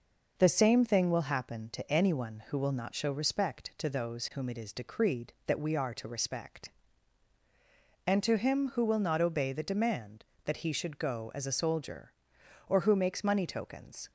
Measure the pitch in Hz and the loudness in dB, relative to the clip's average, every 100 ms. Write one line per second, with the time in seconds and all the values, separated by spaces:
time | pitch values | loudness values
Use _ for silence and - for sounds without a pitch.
0 | _ _ _ _ 180 - 214 247 240 196 | _ _ _ _ 4 6 6 6 4 4
1 | 180 170 143 135 - 113 113 - - 151 | 4 0 0 -4 -4 -10 -8 -10 0 2
2 | 190 147 113 110 - 143 139 131 117 - | 4 2 -4 -8 -6 -2 0 -2 -4 -4
3 | 147 139 156 - 180 - - - 151 131 | -4 -2 -2 0 -2 -4 -16 -6 -4 -2
4 | 117 117 - 143 127 117 107 - - - | -4 -6 -6 -6 -6 -6 -8 -10 -10 0
5 | 220 123 - _ - 143 151 156 131 113 | 2 2 -6 _ -4 -2 0 -2 -2 -6
6 | 113 117 - 123 - - - _ _ _ | -8 -6 -4 -6 -10 -18 -20 _ _ _
7 | _ _ _ _ _ _ _ _ _ _ | _ _ _ _ _ _ _ _ _ _
8 | - 196 220 220 247 277 269 - 226 214 | 2 2 4 2 4 2 0 0 2 2
9 | 185 160 170 156 135 135 - 196 233 156 | 2 2 2 2 -2 -2 -2 0 0 -2
10 | 104 107 - _ - 151 165 143 165 147 | -6 -18 -20 _ -6 -4 -2 -4 -6 -4
11 | 147 117 113 147 135 131 160 160 - - | -4 -2 -6 -6 -4 0 0 0 -4 -12
12 | - _ _ _ - - - 196 175 196 | -14 _ _ _ -20 -20 0 4 6 4
13 | 185 - 202 202 175 - 90 - - - | 2 0 0 0 0 -4 -8 -12 -14 -16
14 | - | -14